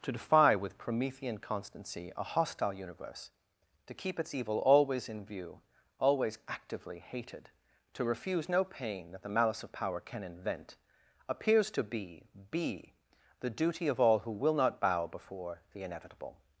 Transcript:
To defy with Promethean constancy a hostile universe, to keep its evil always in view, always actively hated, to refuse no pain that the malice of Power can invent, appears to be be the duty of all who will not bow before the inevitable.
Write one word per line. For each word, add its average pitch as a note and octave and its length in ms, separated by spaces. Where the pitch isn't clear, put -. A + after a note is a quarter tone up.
To - 80
defy C3 440
with F#2+ 240
Promethean B2 580
constancy G2+ 800
a G2+ 60
hostile A#2 500
universe, F2 560
to - 80
keep - 260
its D#3+ 140
evil A2 240
always C3+ 500
in G#2+ 160
view, F#2 380
always C3+ 480
actively - 500
hated, - 540
to C3 100
refuse D3 460
no F3+ 140
pain G2+ 480
that F#2+ 100
the G#2 80
malice A2 320
of - 100
Power F#2+ 280
can G#2+ 240
invent, F2+ 520
appears G#3+ 420
to C3 120
be G2+ 400
be D3 440
the B2 100
duty E3 360
of C3 120
all A2+ 200
who A2+ 120
will C3+ 240
not C3 240
bow F2+ 260
before F2 560
the G2 120
inevitable. E2+ 580